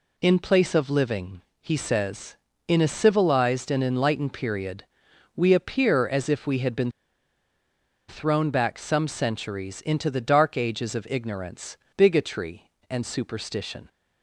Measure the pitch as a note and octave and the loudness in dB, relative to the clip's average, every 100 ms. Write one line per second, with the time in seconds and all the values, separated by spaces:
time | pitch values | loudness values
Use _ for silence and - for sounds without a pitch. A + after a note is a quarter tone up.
0 | _ _ F3 F#3 - F#3+ F3+ E3 C3+ C#3+ | _ _ 2 2 4 2 4 0 2 0
1 | B2 G#2 F#2 F#2 _ _ - D3+ - A2+ | 0 -2 -6 -14 _ _ -4 -4 0 0
2 | G2 G2+ - - _ _ - E3+ D#3 - | 0 -6 -16 -20 _ _ 0 2 2 4
3 | A3 G3+ F3+ C3+ B2 B2+ - C3+ C3 B2+ | 4 4 4 4 2 0 -2 -2 0 2
4 | C#3+ C#3 C#3 - B2 G2+ F#2+ F#2+ _ _ | 0 0 -4 -4 -4 -4 -6 -10 _ _
5 | _ _ _ - F3+ F3+ - - C4 C#3 | _ _ _ 0 4 4 2 0 2 2
6 | A#2 C#3 C3+ D3 - C3+ C3 A2+ B2 - | 2 -2 0 -2 0 -2 -2 -2 -4 -4
7 | _ _ _ _ _ _ _ _ _ _ | _ _ _ _ _ _ _ _ _ _
8 | - - D#3 D3+ D#3 C3+ A#2 - - D3+ | -20 -6 0 0 2 0 0 -4 -2 0
9 | D#3 - A#2+ A2 - G2 F#2+ - D#3 D#3 | 0 -2 -4 -2 -6 -8 -8 -8 -4 -2
10 | D#3 C3 A#2+ D3 D#3 - A#2+ A2 A#2 A#2 | 0 -2 2 4 4 0 -2 -4 -4 -6
11 | - C3 A2+ G2 F2+ - - - _ - | -4 -6 -4 -6 -8 -12 -16 -18 _ 4
12 | G3 E3 - - E2+ F#2 _ _ _ B2 | 4 4 -2 -8 -8 -12 _ _ _ -8
13 | A#2+ - A#2 A2 - G#2+ - A2+ - _ | -6 -6 -6 -8 -6 -8 -8 -14 -16 _
14 | _ _ | _ _